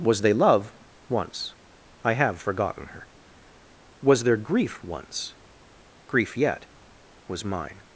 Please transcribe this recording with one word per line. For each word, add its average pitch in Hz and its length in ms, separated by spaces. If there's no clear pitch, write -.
Was 113 200
they 104 120
love 117 400
once? - 440
I 120 100
have 117 260
forgotten 98 480
her. - 180
Was 135 220
there 120 140
grief 160 460
once? - 520
grief 117 280
yet 117 300
was 90 180
mine. 92 380